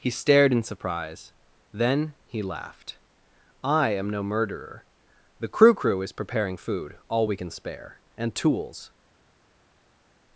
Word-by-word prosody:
He 125 Hz, -, -1 dB
stared 140 Hz, +3 st, +6 dB
in 120 Hz, -2 st, +2 dB
surprise. 85 Hz, -7 st, -7 dB, 0.4 s
Then 135 Hz, +7 st, 0 dB
he 110 Hz, -3 st, -6 dB
laughed. 95 Hz, -5 st, -9 dB, 0.7 s
"I 150 Hz, +1 st, +3 dB
am 100 Hz, -1 st, -2 dB
no 105 Hz, -1 st, -3 dB
murderer. 105 Hz, +1 st, -4 dB, 0.5 s
The -, -, -7 dB
crew 230 Hz, +1 st, +9 dB
crew 95 Hz, -, 0 dB
is 95 Hz, -, -6 dB
preparing 105 Hz, -6 st, -4 dB
food, 85 Hz, -, -7 dB
all 115 Hz, -1 st, +1 dB
we 105 Hz, -1 st, -2 dB
can 90 Hz, -2 st, -7 dB
spare. -, -, -12 dB, 0.2 s
And 115 Hz, -1 st, -4 dB
tools. -, -, -2 dB
110 Hz, 135 wpm, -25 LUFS, 100-130 Hz, 0.7 s, crew